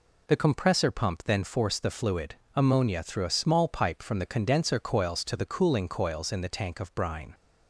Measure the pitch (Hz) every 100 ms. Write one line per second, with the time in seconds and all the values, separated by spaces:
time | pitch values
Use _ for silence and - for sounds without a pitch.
0 | _ _ - 147 160 135 190 185 147 -
1 | 104 82 - 101 107 - 104 - 104 -
2 | 113 87 78 - _ - 135 131 123 85
3 | - - 90 - - 165 170 - 95 80
4 | - 104 - 123 104 151 165 117 - 117
5 | 87 85 - - 95 - 180 120 87 -
6 | 90 78 82 98 90 - 95 - 95 -
7 | 87 78 73 - _ _